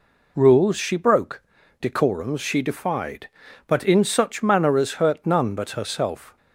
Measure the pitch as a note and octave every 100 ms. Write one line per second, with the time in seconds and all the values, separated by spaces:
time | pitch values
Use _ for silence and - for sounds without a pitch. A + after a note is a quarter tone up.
0 | _ _ _ - C3+ C3 G3+ - - F3+
1 | A#3 F#3+ F2+ - _ _ _ _ B2 -
2 | C#3 F2 G2+ D3 - D3 C3+ C3+ F#3 D3
3 | D#2 - - _ - - _ D3+ - F#3
4 | G3+ - A3 - G#3+ G3 D#3 C3+ C3+ -
5 | D#3+ D3 D#3+ E3+ A#2 G2+ G2+ - G#2+ -
6 | A2+ D#2+ - _ _